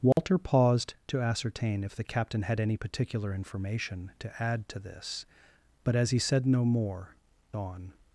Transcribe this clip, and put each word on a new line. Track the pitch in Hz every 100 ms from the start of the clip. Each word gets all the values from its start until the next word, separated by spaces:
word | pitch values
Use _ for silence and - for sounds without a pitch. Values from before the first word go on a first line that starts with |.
Walter | 127 143 - 185
paused | - 135 123 123 - - -
to | 135
ascertain | 117 113 120 - 117 101
if | 98
the | -
Captain | 113 123 110 110
had | 95 113
any | 107
particular | 110 104 - - 113 104
information | 95 95 98 98 113 - 92 92 -
to | 110 -
add | 117 117 104
to | 98
this, | 101 - - - - - - _ _ _
but | -
as | 120 120
he | 120
said | - 135 127
no | 127
more, | 120 117 107 90 90 _ _ _ _ 107
on. | 95 90 90 - _